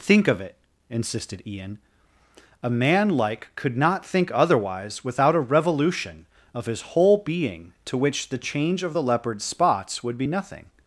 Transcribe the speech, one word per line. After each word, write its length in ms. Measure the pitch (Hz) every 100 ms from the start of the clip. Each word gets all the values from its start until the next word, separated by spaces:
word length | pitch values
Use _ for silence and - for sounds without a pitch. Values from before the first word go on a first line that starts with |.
"Think 260 | - 208 196
of 140 | 101
it," 140 | 95 _ _ _ _
insisted 540 | 117 113 113 - 98
Ian: 320 | 110 98 95 104 _ _ _ _ _ - _ _
"a 80 | 123
man 380 | 120 131 185 214
like 400 | 147 107 113 -
could 220 | - 143 120
not 260 | 156 190
think 280 | - 185 180
otherwise 720 | 117 170 139 98 92 104 -
without 320 | 127 123 139
a 40 | 165
revolution 880 | 123 151 160 151 160 180 90 80 - _ _
of 100 | 123
his 160 | 113 113
whole 360 | - 165 190 208
being 560 | 202 175 135 82 87 _
to 100 | -
which 340 | 127 143 139 -
the 100 | 127
change 420 | - 147 156 180
of 140 | 180
the 100 | 165
leopard's 400 | 127 120 120 104
spots 580 | - - 175 101 - -
would 160 | 120 120
be 80 |
nothing. 440 | 135 185 - - - _